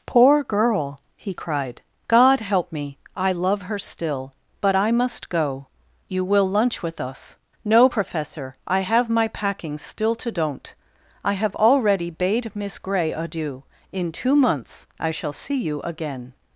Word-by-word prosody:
"Poor 275 +4 +7
girl!" 205 - 0 0.2
he 200 - -7
cried. 145 -8 -4 0.2
"God 255 +3 +7
help 195 -6 -1
me, 145 -3 -6 0.2
I 190 0 +2
love 185 +3 0
her 200 +2 -4
still! 140 -7 -4 0.3
But 195 -1 +3
I 205 +4 +3
must 245 +1 0
go." 140 -5 -1 0.4
"You 185 0 -2
will 200 0 +3
lunch 215 +2 +1
with 165 0 -5
us?" 130 +1 -7 0.3
"No, 230 +4 +7
Professor; 155 - -3
I 190 +1 +2
have 230 +5 +2
my 230 0 +3
packing 195 -9 -4
still 220 +8 -1
to 235 0 -4
don't. 155 - -4 0.5
I 200 - +2
have 205 0 -1
already 210 -7 +4
bade 210 +7 -1
Miss 200 -1 -5
Grey 190 -4 -1
adieu. 155 -4 -5 0.3
In 175 -3 -3
two 260 - +1
months 225 - +1
I 160 - -1
shall 150 -2 -4
see 285 - -3
you 150 -1 -3
again." 140 -7 -6
190 Hz, 160 wpm, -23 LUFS, 155-220 Hz, 0.5 s, Poor